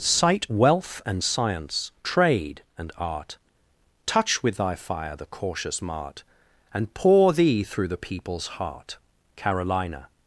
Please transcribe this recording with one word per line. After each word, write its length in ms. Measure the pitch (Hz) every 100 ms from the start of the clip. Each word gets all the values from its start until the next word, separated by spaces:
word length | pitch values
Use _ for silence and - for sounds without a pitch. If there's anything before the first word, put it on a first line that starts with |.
Cite 480 | - - 170 196 -
wealth 520 | 107 127 175 - - -
and 160 | 95
science, 680 | - - 113 87 76 - - _
trade 580 | - - 175 117 73 71 _ -
and 160 | 82 -
art, 380 | 85 78 - - _ _ _ _ _ _ -
Touch 360 | 220 220 -
with 140 | 123 101
thy 180 | 95
fire 440 | 87 - 85 78 76
the 80 | 85
cautious 560 | - 98 87 80 -
mart, 420 | 90 80 71 - _ _ _ _ _
And 200 | 101 107
pour 400 | - 185 196 190
thee 300 | 160 170 110
through 260 | 98 - 90
the 80 | 87
people's 500 | - 92 - 87 -
heart, 480 | - 87 65 - - _ _ _ -
Carolina! 720 | 104 95 90 92 90 73 - _